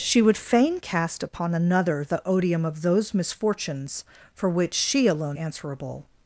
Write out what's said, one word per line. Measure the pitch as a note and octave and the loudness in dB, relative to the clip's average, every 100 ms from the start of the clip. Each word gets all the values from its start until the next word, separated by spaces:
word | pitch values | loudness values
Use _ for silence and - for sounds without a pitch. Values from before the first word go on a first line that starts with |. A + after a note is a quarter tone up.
She | - B3 | 4 4
would | A3 G#3 | 4 2
fain | - A#3 D4 F4 | 2 4 4 0
cast | - E3+ E3 - | -2 -2 -2 -6
upon | - - E3+ | -10 -4 -2
another | E3+ F3 F3+ F3 D3 | 2 4 4 2 -2
the | D3 E3+ | -2 -2
odium | F#3 F#3 F3+ E3+ | 0 0 2 0
of | D#3+ D#3 | -2 -2
those | F3 F#3+ G#3 | 2 2 2
misfortunes | G3 E3+ - G#3+ G#3 - C#3 C#3 - - - - | -2 -4 -2 -2 -2 -6 -8 -8 -12 -16 -20 -20
for | - F#3+ | -4 -2
which | E3+ E3+ | 0 -2
she | - - C#4 A#3+ | -2 0 2 2
alone | D3+ D3+ | 2 -4
answerable. | D3 D#3+ - D3+ C#3 C3 C3 - _ | -6 -8 -8 -10 -8 -10 -10 -16 _